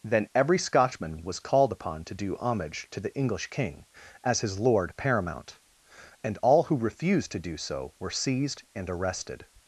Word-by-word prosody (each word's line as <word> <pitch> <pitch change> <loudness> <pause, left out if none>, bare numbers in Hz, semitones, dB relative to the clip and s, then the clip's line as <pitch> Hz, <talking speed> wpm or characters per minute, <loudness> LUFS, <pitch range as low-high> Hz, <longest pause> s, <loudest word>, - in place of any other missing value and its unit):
"Then 110 -2 +2
every 175 +8 +5
Scotchman 125 - +2
was 90 +1 -6
called 135 0 +5
upon 80 +1 -7
to 105 - -10
do 95 -1 -4
homage 120 -5 -3
to - - -8
the - - -6
English 135 -4 -2
king - - -4 0.4
as - - +3
his 100 -4 -3
lord 115 +2 +3
paramount, 100 - -1 0.6
and - - -4
all 170 - +8
who 160 -2 +1
refused 145 - 0
to 105 -5 -6
do 80 -3 -7
so - - -6
were - - -7
seized 135 +1 -1
and 95 -2 -8
arrested. 90 0 -4
110 Hz, 175 wpm, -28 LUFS, 90-135 Hz, 0.6 s, all